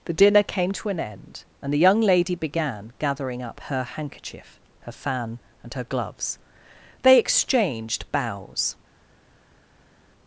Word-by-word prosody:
The 170 - -3
dinner 205 +4 +7
came 190 -2 -2
to 205 - -5
an 190 -4 -3
end, 105 -8 -9 0.2
and 140 - -4
the 145 +4 +4
young 200 +4 +6
lady 180 -4 +3
began 150 - -4
gathering 135 -4 -3
up 120 - -10
her 130 -2 -2
handkerchief, 145 +3 -11 0.2
her - - -11
fan, 120 -2 -5 0.2
and - - -12
her - - -5
gloves. - - -4 0.6
They 260 -1 +9
exchanged 150 - +1
bows. - - -2
155 Hz, 135 wpm, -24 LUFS, 125-190 Hz, 0.6 s, They